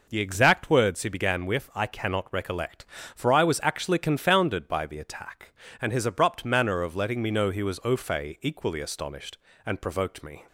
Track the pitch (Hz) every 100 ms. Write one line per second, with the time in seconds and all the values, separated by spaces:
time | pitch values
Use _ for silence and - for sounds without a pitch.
0 | _ 107 98 92 139 185 - 147 107 87
1 | 110 95 98 90 90 123 - 98 107 -
2 | 101 95 - 95 - 87 78 - - -
3 | - - 120 139 170 143 147 - - 170
4 | 160 143 - 190 170 92 73 80 78 76
5 | - - - - - _ - - 123 123
6 | 110 98 160 - 120 123 117 90 87 87
7 | 104 120 110 107 101 95 98 90 117 127
8 | - 80 73 - 139 156 113 80 71 -
9 | 73 71 - - _ _ - 98 95 85
10 | 95 - 76 76 -